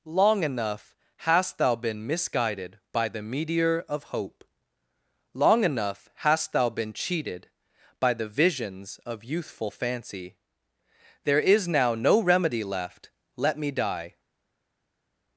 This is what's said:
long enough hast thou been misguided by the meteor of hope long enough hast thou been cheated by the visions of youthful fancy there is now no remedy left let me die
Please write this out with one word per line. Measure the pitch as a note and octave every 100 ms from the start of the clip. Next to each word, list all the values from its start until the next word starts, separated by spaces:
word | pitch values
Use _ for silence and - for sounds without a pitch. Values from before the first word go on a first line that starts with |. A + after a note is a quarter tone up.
long | D#3+ E3+ G3+ G#3+
enough | D#3 B2+ A2 G#2 - _ _ _
hast | - E3+ F#3 -
thou | C#3
been | A2+ A2+ G#2+ A2
misguided | F3 - C3+ A2+ G2 F2+ G#2 _
by | A#2+ A2+
the | G#2+
meteor | G#2+ C3+ D#3+ E3 E3 E3 -
of | D3
hope | - A#2+ G2 _ - _ _ _ _ _ _ _ _
long | C3 D3+ A#3
enough | G3 B2+ G2+ G2+ _
hast | - D3+ D#3+ -
thou | D3 B2
been | A2+ A2
cheated | G#2 - F3 A#2 F2+ - _ _ _ _ _
by | B2+
the | A2+ A2
visions | G#2+ F3 C#3 G#2+ F#2+ G2 -
of | - A2+
youthful | A#2 E3 - - -
fancy | - B2 B2 - G2 F2+ _ _ _ _ _ _ _ _ _
there | C#3+ C#3+
is | D#3 G#3 F3+
now | D#3 B2
no | A2+ B2+ G#3+
remedy | F3 F3+ E3+ A#2
left | G2+ F#2+ F2+ - - _ _
let | - C#3 D3
me | D3
die | B2+ G#2+ F2 E2+ _ _ _ _ _ _ _ _ _ _ _ _